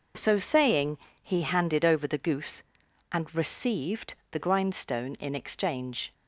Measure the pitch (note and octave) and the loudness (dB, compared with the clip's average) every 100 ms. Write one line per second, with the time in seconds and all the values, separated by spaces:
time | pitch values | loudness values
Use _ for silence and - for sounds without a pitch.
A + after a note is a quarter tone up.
0 | _ - - G#3 - D#4 C#4+ D#3 D3 D3+ | _ -2 2 2 4 4 4 4 0 -4
1 | - _ - F3+ D3 F3+ F3 D3+ E3 D#3 | -12 _ -2 -2 2 0 2 2 4 2
2 | C#3+ D3 E3+ C#3+ - - _ _ _ _ | 0 -2 -2 -2 -4 -8 _ _ _ _
3 | _ E3+ D#3+ E3 D3+ - B3 G3+ C#3+ A3 | _ -4 -2 0 0 0 -2 -2 -2 -4
4 | - - _ D3+ F3 G3 F#3+ - - A#2+ | -6 -12 _ -4 0 2 2 -2 -2 -2
5 | B2+ D3 C#3+ C#3 - - F#3 C3 B2+ B2 | -4 -6 -6 -6 -4 -2 -2 -2 -6 -8
6 | - _ | -10 _